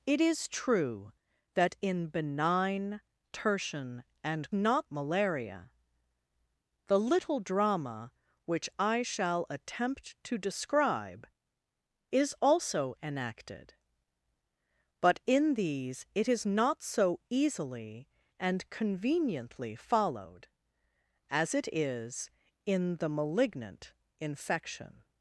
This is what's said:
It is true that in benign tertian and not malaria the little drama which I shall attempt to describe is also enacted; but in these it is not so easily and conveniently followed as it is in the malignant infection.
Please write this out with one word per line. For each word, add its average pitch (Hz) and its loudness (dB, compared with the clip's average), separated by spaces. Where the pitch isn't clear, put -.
It 285 2
is 330 2
true 127 0
that 180 4
in 180 0
benign 180 0
tertian 139 -2
and 156 -4
not 220 2
malaria 143 -2
the 196 6
little 277 2
drama 180 -2
which 170 -2
I 226 2
shall 175 0
attempt - -6
to 247 -4
describe 180 -2
is 277 2
also 220 2
enacted; 123 -8
but 180 4
in 285 4
these 143 -2
it 165 2
is 240 2
not 220 2
so 185 2
easily 127 -2
and 185 0
conveniently 196 -2
followed 110 -2
as 156 0
it 277 0
is 123 -4
in 180 2
the 165 -2
malignant 151 -2
infection. - -6